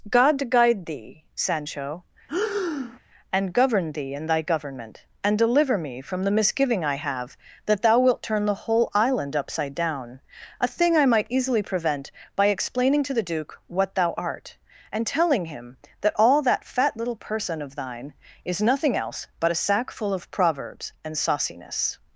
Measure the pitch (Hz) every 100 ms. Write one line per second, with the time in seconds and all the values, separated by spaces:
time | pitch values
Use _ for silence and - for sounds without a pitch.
0 | - 240 269 285 247 240 240 214 165 143
1 | 110 - _ - - 160 147 147 139 170
2 | _ _ - 339 427 403 359 294 233 -
3 | _ - _ 190 190 180 262 214 165 151
4 | 135 139 160 160 160 160 143 131 113 -
5 | _ _ 208 214 226 254 277 208 151 123
6 | - 185 196 208 214 - 262 208 151 139
7 | 147 131 127 - - - - 208 226 240
8 | 254 233 - 214 208 196 - 226 233 208
9 | 240 240 143 147 - - 139 139 170 143
10 | 120 127 _ - - - 247 - 349 330
11 | 269 226 208 254 254 233 208 180 160 143
12 | 139 - - - 208 196 - 247 254 294
13 | 269 247 180 165 156 - _ 175 190 -
14 | 175 - 175 - - - _ - - 220
15 | 226 277 349 240 165 135 120 127 - _
16 | 214 - 226 294 254 208 - - 269 220
17 | 233 226 - 214 - 160 143 139 131 120
18 | 139 - - - - 180 208 269 294 165
19 | 117 - - _ 165 165 - 208 254 -
20 | 208 190 - - 175 139 117 - - _
21 | 156 156 - 143 - 85 - - - -
22 | _